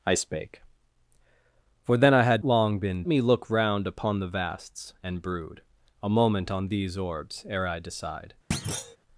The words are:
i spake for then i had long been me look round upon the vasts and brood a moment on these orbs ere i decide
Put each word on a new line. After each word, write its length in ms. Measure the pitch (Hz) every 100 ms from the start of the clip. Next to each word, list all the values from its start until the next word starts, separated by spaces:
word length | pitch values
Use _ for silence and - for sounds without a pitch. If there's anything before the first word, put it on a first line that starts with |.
i 100 | -
spake 480 | 92 - 80 - - - _ _ _ _ _ _ _ _ _ _ _
for 140 | - 120
then 160 | 139
i 100 | 135
had 200 | 120 113
long 340 | 131 117 107 101
been 260 | 98 92 107
me 140 | 147
look 280 | 120 120 -
round 380 | 113 110 101 95
upon 320 | - 110 101
the 80 | 92
vasts 640 | 95 87 92 - - - _
and 200 | 92 90
brood 400 | 90 87 78 73 _ _ _ _
a 60 | 101
moment 420 | 107 117 101 90
on 160 | 95 95
these 300 | 104 95 90
orbs 480 | 92 78 - - -
ere 180 | 98 92
i 140 | 85
decide 540 | 85 - 82 78 - - _ - - - - - _